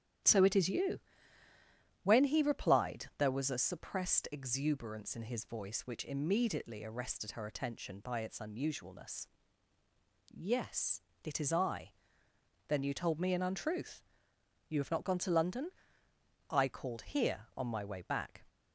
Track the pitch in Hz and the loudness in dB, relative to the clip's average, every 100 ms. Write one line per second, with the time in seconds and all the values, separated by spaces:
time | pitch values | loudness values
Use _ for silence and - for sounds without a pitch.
0 | _ _ - 202 190 196 170 226 381 - | _ _ 4 6 6 6 2 0 -2 -4
1 | _ _ - - - - - _ _ _ | _ _ -20 -20 -20 -20 -20 _ _ _
2 | 185 233 277 311 294 285 - 131 90 - | 6 6 8 4 4 2 6 6 4 -6
3 | - - 139 135 135 123 - 160 - 185 | -12 2 2 2 0 0 -2 -4 -4 -4
4 | 185 - - 143 131 127 147 143 113 107 | 0 -2 -2 -8 -4 0 0 0 -2 -8
5 | 101 117 110 117 - 117 98 107 - 123 | -8 -8 -4 -6 -6 -6 -4 -6 -6 -8
6 | - 139 151 214 233 160 - 110 107 117 | -4 -2 2 2 2 0 -4 -8 -6 -4
7 | 117 - 104 - 107 - 127 113 - 98 | -4 -6 -8 -6 -6 -4 -6 -6 -10 -10
8 | 127 120 110 - 107 107 151 143 90 95 | -4 -4 -4 -8 -8 -2 -2 -2 -10 -12
9 | 92 - - _ _ _ _ _ _ _ | -12 -10 -12 _ _ _ _ _ _ _
10 | _ _ - - 170 247 104 - - - | _ _ -18 -8 -2 0 -2 -6 -6 -8
11 | _ _ 160 - 139 165 185 92 92 _ | _ _ -8 -4 0 2 2 -2 -10 _
12 | _ _ _ _ _ _ - 147 139 139 | _ _ _ _ _ _ -2 0 0 0
13 | 170 156 180 180 180 190 302 359 127 - | 0 2 2 2 0 0 0 -2 -4 -14
14 | _ _ _ _ _ _ _ 151 135 160 | _ _ _ _ _ _ _ -2 0 0
15 | - 180 - 165 170 233 339 - _ _ | 0 -2 4 4 4 0 -6 -8 _ _
16 | _ _ _ _ _ 143 135 - 131 117 | _ _ _ _ _ 2 2 0 -6 -6
17 | - 285 180 101 110 - 123 113 101 95 | -4 2 2 0 -8 -4 -2 -2 -4 -6
18 | - 135 78 - - _ _ | -4 -4 -4 -12 -20 _ _